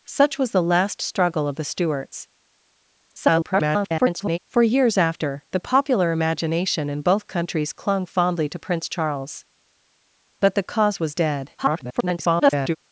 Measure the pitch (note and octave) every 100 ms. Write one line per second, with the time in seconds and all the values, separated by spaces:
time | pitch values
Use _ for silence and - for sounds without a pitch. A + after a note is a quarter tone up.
0 | - - D4 - C4 F#3+ E3+ F3 G3 -
1 | - - F3+ D#3+ D3 C#3 D3+ - E3+ C#3
2 | - - - _ _ _ _ _ _ _
3 | _ - - E3 - F#3+ D3+ D#3 - D#3+
4 | - F3 G3+ E3+ _ A#3+ A3+ C4 B3 G3+
5 | E3 E3 D3 C#3 _ F#3 - C4 C#4 A3+
6 | E3+ E3 D#3+ D#3+ D#3+ E3 F#3 - C#3+ C#3+
7 | F3 G#3 - F3+ F3 D#3+ D3+ - - G3
8 | F3+ - F3+ E3+ D3+ E3+ - E3+ - -
9 | D#3 C#3+ C3+ - _ _ _ _ _ _
10 | _ _ _ _ G3 G3+ - A3 G#3 G3+
11 | D#3+ - D#3+ C#3+ C#3 - B3+ D#3 B2 -
12 | F#3 F3 F3 E3+ C#4 C#3+ C3+ D#3+ _